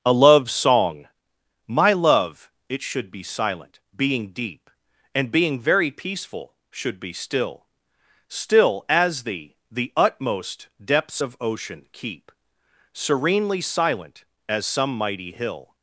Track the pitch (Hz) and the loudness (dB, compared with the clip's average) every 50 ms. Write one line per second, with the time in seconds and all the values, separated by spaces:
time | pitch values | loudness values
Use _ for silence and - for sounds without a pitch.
0 | _ 127 123 123 135 147 151 147 127 117 - - - 139 127 117 98 87 78 73 | _ 2 4 8 10 10 10 8 6 0 -6 0 2 4 4 4 2 0 -2 -8
1 | 73 - _ _ _ _ _ _ _ _ _ _ _ - 117 143 175 208 202 180 | -18 -20 _ _ _ _ _ _ _ _ _ _ _ -4 0 2 2 4 2 4
2 | 170 156 135 110 92 85 76 - - _ _ _ _ _ 131 135 - - - 135 | 4 4 4 4 2 -2 -10 -18 -20 _ _ _ _ _ -10 -10 -8 -6 -6 -6
3 | 107 92 90 98 87 - - - 110 104 95 85 80 _ _ _ _ _ _ 98 | -8 -8 -14 -14 -14 -10 -6 -4 -4 -4 -4 -6 -12 _ _ _ _ _ _ -4
4 | 135 139 135 120 107 98 87 - 123 101 80 _ _ _ _ _ _ _ _ _ | -2 -2 -2 -4 -6 -8 -10 -10 -10 -10 -12 _ _ _ _ _ _ _ _ _
5 | _ _ _ 139 135 117 113 165 175 160 139 123 110 147 175 196 175 143 127 - | _ _ _ -4 -4 0 0 0 0 0 -2 -2 0 2 2 2 0 -2 -6 -10
6 | - 185 196 - - - - 87 67 _ _ _ _ _ - - - 127 104 92 | -10 -10 -10 -10 -12 -10 -12 -12 -12 _ _ _ _ _ -16 -8 -8 -8 -8 -8
7 | - 90 85 - - - - 131 117 90 64 - _ _ _ _ _ _ _ _ | -12 -12 -12 -12 -10 -4 -2 -2 -2 -4 -8 -16 _ _ _ _ _ _ _ _
8 | _ _ _ _ _ _ - - - - 214 220 202 127 98 98 - - 147 170 | _ _ _ _ _ _ -12 -12 -2 4 6 6 6 6 2 -2 -4 0 2 2
9 | 180 175 160 135 113 117 98 85 76 73 _ _ _ _ 110 123 123 131 _ 156 | 2 0 -2 -8 -8 -8 -8 -8 -12 -18 _ _ _ _ -6 -6 -6 -4 _ 0
10 | 185 220 - _ 135 123 104 95 87 - - - - _ _ _ 101 98 139 151 | 0 0 0 _ -6 -6 -6 -6 -8 -12 -14 -14 -18 _ _ _ -4 0 0 0
11 | - - - - 147 123 120 _ 123 113 110 107 - - - 76 _ _ - - | 0 -4 -6 -6 -6 -6 -6 _ -6 -6 -6 -6 -10 -12 -14 -16 _ _ -18 -12
12 | - 117 87 65 _ - _ _ _ _ _ _ _ _ _ _ _ _ _ - | -12 -12 -12 -12 _ -20 _ _ _ _ _ _ _ _ _ _ _ _ _ -8
13 | - - 147 131 135 165 190 208 214 202 196 185 - - - 185 165 165 131 98 | 0 0 0 2 2 2 2 2 0 0 -2 -4 -4 -4 -2 0 0 0 0 -4
14 | 85 73 _ - _ _ _ _ _ - 107 107 101 - - 139 135 139 127 110 | -8 -16 _ -20 _ _ _ _ _ -4 -4 -4 -2 -4 -2 -2 -2 -2 -2 -2
15 | 107 104 101 92 92 87 87 - 120 110 87 73 65 _ _ _ | -4 -4 -4 -6 -10 -14 -10 -8 -8 -8 -8 -10 -16 _ _ _